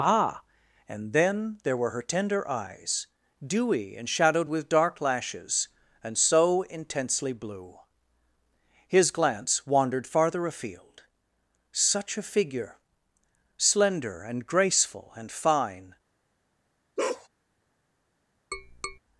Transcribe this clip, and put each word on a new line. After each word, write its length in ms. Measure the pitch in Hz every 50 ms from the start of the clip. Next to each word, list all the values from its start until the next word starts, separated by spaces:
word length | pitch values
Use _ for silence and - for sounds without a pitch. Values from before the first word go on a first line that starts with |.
| 135
Ah! 380 | 170 214 220 185 104 - - _ _ _ _ _ _ _ _ _
and 260 | - 110 104 107 107 107
then 460 | 151 170 190 202 208 220 220 214 208 _
there 140 | 143 131
were 140 | 120 120 113
her 100 | 104 120
tender 460 | 120 - 165 180 202 202 202 202 -
eyes, 600 | - 135 117 101 92 92 - 85 - - - - _ _ _ _ _ _ _ 147
dewy 500 | 127 170 226 247 240 185 120 101 95 104
and 140 | 107 120 117
shadowed 400 | - - 165 160 156 165 165
with 220 | 147 151 160 143 _
dark 320 | 165 156 165 175 170 -
lashes, 680 | 151 135 127 123 - - - 90 87 - - - - - _ _ _ _ _ _
and 160 | - 113 113
so 460 | - - - 160 160 165 175 180 185 185
intensely 720 | - - 160 156 _ - 147 131 120 - - 147 131 127
blue. 440 | 110 120 107 101 95 92 90 - - - _ _ _ _ _ _ _ _ _ _ _ _ _ _ _ _ _ _ _ _
His 240 | _ - 190 175 147
glance 560 | - 170 160 143 117 101 - - - - _
wandered 400 | 131 139 139 135 127 120 131 120
farther 380 | - - 160 160 165 160 180 170
afield. 580 | 165 147 - - 107 87 87 - _ _ - _ _ _ _ _ _ _ _ _ _ _ _ _ _
Such 460 | - - - - - 202 202 - -
a 40 | 214
figure! 560 | 196 - - 208 196 143 131 123 110 - - _ _ _ _ _ _ _ _ _ _ _ _ _ _ _ _
slender 680 | - - - - 208 202 202 190 165 120 107 92 82 98
and 220 | 110 120 123 117
graceful 680 | - 160 180 196 190 - - - - - 98 - - -
and 160 | 113 113 110
fine. 600 | - - - 160 156 143 123 104 92 92 95 92 - _ _ _ _ _ _ _ _ _ _ _ _ _ _ _ _ _ _ _ _ - - 539 523 - - _ _ _ _ _ _ _ _ _ _ _ _ _ _ _ _ _ _ _ _ _ _ _ _ _ - - - - - - - - - - _ _ _